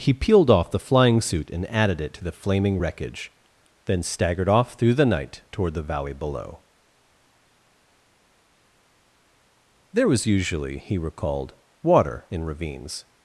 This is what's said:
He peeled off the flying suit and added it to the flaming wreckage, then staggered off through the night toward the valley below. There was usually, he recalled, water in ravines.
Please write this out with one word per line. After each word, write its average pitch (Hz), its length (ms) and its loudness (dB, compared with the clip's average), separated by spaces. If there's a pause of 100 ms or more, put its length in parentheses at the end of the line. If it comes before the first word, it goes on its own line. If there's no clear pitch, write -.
He 135 140 2
peeled 202 340 4
off 90 220 4
the - 80 -2
flying 123 420 4
suit 78 300 -4
and 87 180 -6
added 104 320 0
it 73 140 -6
to - 80 -16
the 85 80 -6
flaming 98 480 0
wreckage, 78 560 -8 (500)
then 92 180 -2
staggered 87 460 -2
off 110 280 2
through 117 180 2
the 143 120 2
night 76 360 -2 (100)
toward 87 220 -4
the 76 160 -8
valley 71 240 -6
below. 69 460 -10 (3250)
There 233 160 2
was 127 180 2
usually, 80 520 0
he 101 180 -4
recalled, 73 560 -6 (280)
water 113 480 2
in 85 140 -4
ravines. 76 640 -10 (200)